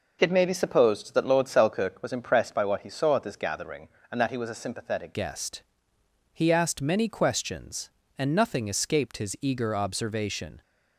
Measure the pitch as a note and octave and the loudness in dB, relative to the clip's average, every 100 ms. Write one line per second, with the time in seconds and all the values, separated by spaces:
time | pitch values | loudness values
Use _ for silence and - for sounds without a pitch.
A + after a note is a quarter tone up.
0 | _ _ F3 F#3 F3+ F3+ - D#3+ A#2 G#2 | _ _ 4 6 4 2 2 6 6 4
1 | - B2+ B2+ C3+ C3 C3 A2 - F#2+ - | 0 -2 4 2 4 4 4 2 -4 -4
2 | A#2+ B2+ - B2 G#2 - G2+ G2 G#2 - | -8 -8 2 2 2 -2 0 -2 -4 -2
3 | D#3 C3 G#2 - F2 D#2 D#2+ D2 D#2+ _ | 2 2 -2 -6 -6 -6 -8 -12 -16 _
4 | _ A#2+ A#2 B2+ A#2 A2 B2+ A#2 - G2 | _ -2 0 0 -6 -8 -10 -10 -6 -6
5 | E2+ G#2+ E2+ - - - _ _ _ _ | -4 -6 -6 -8 -10 -12 _ _ _ _
6 | _ _ _ _ E3 E3 E3 - C3+ G3 | _ _ _ _ 2 4 2 -2 -2 0
7 | A3+ - D3+ - - D#2+ A#1+ - - _ | -2 0 0 0 -6 -10 -10 -12 -12 _
8 | _ - C#3 E3+ A3+ C3+ G#2 - - D#3 | _ -4 0 2 0 0 -2 -4 0 0
9 | B2+ - G#2 - C#3 B2 A2+ G#2 G2+ - | 0 -6 -8 -4 -4 -2 -2 0 -2 -4
10 | A#2 A2 G#2 - E2 A1+ _ _ _ | -4 -4 -4 -6 -10 -14 _ _ _